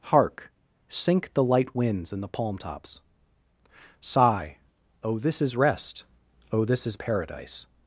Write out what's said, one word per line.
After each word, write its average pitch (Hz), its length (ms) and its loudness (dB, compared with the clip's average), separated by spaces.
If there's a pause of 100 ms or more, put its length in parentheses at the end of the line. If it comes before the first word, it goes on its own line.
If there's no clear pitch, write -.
Hark, - 460 2 (380)
sink - 460 0
the 139 80 4
light 127 320 2
winds 110 360 0
in 98 100 -6
the 98 60 -8
palm 107 300 -4
tops - 460 -12 (1000)
sigh! 104 540 2 (480)
Oh, 113 160 -2
this 151 220 -2
is 127 160 0
rest! - 480 0 (480)
oh, 110 100 2
this 123 220 0
is 107 100 -4
paradise! 82 760 -8 (180)